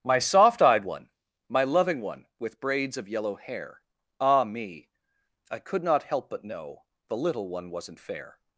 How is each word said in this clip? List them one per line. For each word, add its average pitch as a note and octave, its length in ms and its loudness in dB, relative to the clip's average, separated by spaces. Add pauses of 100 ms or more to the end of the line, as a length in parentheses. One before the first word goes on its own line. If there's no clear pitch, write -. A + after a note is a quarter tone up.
My B2+ 140 4
soft G3 460 6
eyed A2+ 220 6
one, E2 260 -10 (400)
my C3 160 0
loving E3 360 0
one, F2 260 -10 (120)
with A2+ 220 -8
braids C3+ 360 -4
of G2+ 120 -12
yellow G#2+ 260 -4
hair F#2+ 460 -14 (400)
Ah C3+ 240 4
me! G#2 440 -12 (640)
I A2+ 80 -10
could F3+ 240 -6
not D#3+ 200 2
help - 260 -6
but G2+ 160 -10
know D#2+ 400 -14 (240)
the A2 80 -4
little B2 320 -4
one F2+ 200 -8
wasn't E2+ 300 -12
fair. - 400 -14 (180)